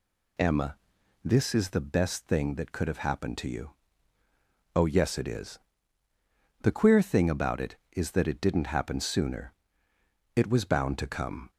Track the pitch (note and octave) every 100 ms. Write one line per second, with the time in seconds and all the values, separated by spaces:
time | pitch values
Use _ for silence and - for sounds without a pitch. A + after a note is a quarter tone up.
0 | _ _ _ - F2 D2 C#2 - _ _
1 | _ _ - B2 - A#2 F2+ F#2 C#2 E2+
2 | F2+ - _ E2 C#2+ C#2+ D2+ - D#2+ D2+
3 | C#2+ C2+ B1 A#1+ C2+ A1+ C#2+ _ _ _
4 | _ _ _ _ _ _ _ F2 E2+ E2
5 | D#2 - C2 A1 G1+ - _ _ _ _
6 | _ _ _ _ _ _ A2 - A3 A3
7 | - G#2+ E2+ C#2+ C#2 B1 C2 - _ -
8 | E2 F#2+ D#2+ C#2+ G2 F2 D2+ D2+ - C2+
9 | - - C#2+ B1+ - _ _ _ _ _
10 | _ _ _ - G#2+ A#2+ - D2 C2+ C#2+
11 | C#2 - B1+ G#1 -